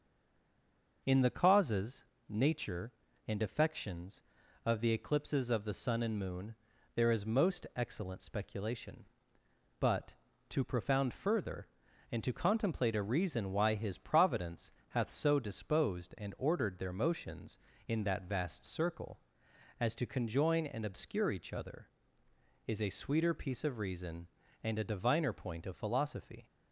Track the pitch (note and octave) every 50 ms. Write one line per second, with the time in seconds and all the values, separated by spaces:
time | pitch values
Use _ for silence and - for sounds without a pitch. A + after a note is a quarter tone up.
0 | _ _ _ _ _ _ _ _ _ _ _ _ _ _ _ _ _ _ _ _
1 | _ C3+ C3+ C3+ B2+ B2 - - - F#3 G3 G#3 F3+ B2+ A2 F#2+ G2 A#2+ - -
2 | - _ _ _ _ - G#2 G#2+ C3 D3+ D#3 - - - F2+ E2+ G2 A#2+ _ _
3 | _ _ _ _ _ - G#2+ G2+ G#2+ G2 - - D#3 D#3+ - - - G#2+ F2+ E2+
4 | F2+ F#2+ - - _ _ _ _ _ - _ _ _ A#2 A#2 G#2+ A#2 A#2 A2+ A2
5 | - - D3 D3 - - - C#3 B2+ A#2 A#2+ G#2 G2+ G#2+ G2+ - - B2+ A#2 A#2
6 | A#2 A2+ A2 G2+ G2 F#2 F2+ F2+ G2 A2+ A2 _ _ _ _ _ _ _ _ -
7 | A#2 A#2 A#2 G#2+ G2+ A2 A2+ B2+ D#3 F#3+ F#3 - - - _ B2 A#2+ - - -
8 | G2+ F#2 F#2+ - - - - G#2 F#2+ - - G2+ G2 A2 A#2+ - - G#2 F#2 G2
9 | G2+ _ _ _ _ _ _ _ _ _ _ _ _ _ _ _ C#3 A#2+ G2+ F#2+
10 | - - - _ _ _ _ _ _ _ - C#3 B2 - - A#2+ - - C3+ C3+
11 | C#3 B2+ - - - G3 A3 G#3 A#2 - D#2+ - G2+ _ _ _ _ _ _ -
12 | - _ - A#2 - C3 A#2+ - - F3+ A3 A3 - F#3 D3 - C3 A#2 G#2+ G#2+
13 | G2 G2+ A#2+ D#3+ G3 F3 - A#2 G2+ F#2+ F#2+ G2+ G#2 A2 A2 G2+ A2+ G2+ F2+ -
14 | _ - - D#3 F3+ F3 C#3 G#2 F2+ E2+ E2+ - - - - _ _ _ - B2
15 | G#2+ - - - - D3 D3 C#3+ A2 G#2+ F#2 - - _ D3+ D#3+ D3 G#2+ F2+ F2+
16 | F2 - - - G#2 G2+ - - - D3 F3 D#3 B2+ G2+ F#2 F2+ F#2+ F#2 F2+ F#2+
17 | A2+ D#3+ E3+ - - F#2+ D#2+ D#2+ F2 F2 - - _ - - - - - A2+ A2
18 | G2+ G2+ F#2+ F#2+ F#2 F2+ G2+ F#2 F2+ F2 - - - - - - D#3+ F3 - -
19 | - - G2+ - _ _ _ _ _ _ - - - - - _ A#2+ A2+ - -
20 | B2 - - C3 A#2+ A2+ G#2+ C3+ D3+ E3 E3 E3 D#3+ D3 - A2+ G#2+ G#2 G2 -
21 | - - - G#3 G#3+ D#3+ G#2 F2+ - - G#2 - - - - - - _ _ _
22 | _ _ _ _ _ _ _ _ _ _ _ _ _ - A2 G2+ A2 G2 - -
23 | - - C#3+ D#3+ D#3+ E3+ E3 - - C#3 B2+ - - D3 B2+ A2+ G#2 F#2+ F#2 E2+
24 | F2+ E2+ E2 E2+ E2+ - _ _ _ _ _ _ - A2+ A2 G#2+ G#2 G2 A2 F2+
25 | G2 A#2+ C#3 E3+ E3 B2 G2+ - - F#2+ E2 E2 E2 F#2 F2+ - - G#2 A2+ C3
26 | D3 C#3+ - G#2 - - - - - _ _ _ _ _